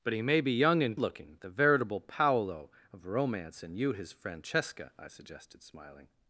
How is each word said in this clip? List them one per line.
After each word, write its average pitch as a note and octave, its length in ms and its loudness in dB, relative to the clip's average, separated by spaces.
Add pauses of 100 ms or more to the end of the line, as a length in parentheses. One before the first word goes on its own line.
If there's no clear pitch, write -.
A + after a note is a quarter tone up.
"But A#2 100 0
he A2 80 -2
may D3 200 4
be C3+ 100 2
young D#3 300 6
and A2+ 160 2
looking, D#2+ 440 -4
the F#2+ 80 -12
veritable A#2+ 500 2
Paolo G#2+ 680 0 (220)
of F2+ 140 -18
romance G2+ 560 -4
and E2+ 160 -10
you C3+ 140 0
his F#2+ 200 -8
Francesca," E2+ 840 -6
I - 100 -16
suggested, - 540 -18
smiling. C#2+ 460 -18 (220)